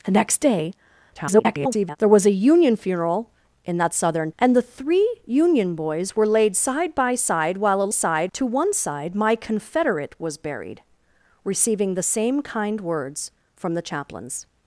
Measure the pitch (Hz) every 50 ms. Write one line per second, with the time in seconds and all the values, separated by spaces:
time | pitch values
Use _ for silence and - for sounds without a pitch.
0 | _ - 190 208 226 - - - - 285 226 170 156 170 - _ _ _ _ _
1 | _ _ _ - 156 185 190 214 220 220 - 147 143 269 233 220 196 170 147 _
2 | 220 208 214 208 185 208 202 190 208 269 320 349 339 262 226 202 - 185 185 170
3 | 170 170 170 208 233 _ _ _ _ _ _ _ _ 180 175 175 170 165 - -
4 | 190 170 160 165 156 156 - - 240 254 247 247 233 - - - 269 294 339 381
5 | 415 480 466 _ _ - 233 285 330 349 330 247 190 180 170 156 156 156 156 160
6 | 185 190 - 214 214 214 214 220 220 214 190 - - 269 262 302 349 320 - -
7 | 254 247 247 247 - - 190 165 156 160 185 196 208 208 196 196 196 202 - -
8 | - 175 160 156 170 185 - - 269 240 226 269 330 415 392 - - 170 147 143
9 | 147 175 180 202 214 214 - 226 - - 220 208 - - - 320 330 285 196 151
10 | 143 - - _ 160 160 147 - - 151 143 110 80 95 104 - _ _ _ _
11 | _ _ _ _ _ _ _ _ _ 196 190 - - 233 220 190 208 190 185 185
12 | 180 - - 226 214 240 269 285 285 - - 226 208 208 214 220 190 170 165 156
13 | 131 135 147 - - - _ _ _ _ _ _ - 180 165 170 170 - 170 147
14 | 139 - - 92 107 127 - - - _ _ _ _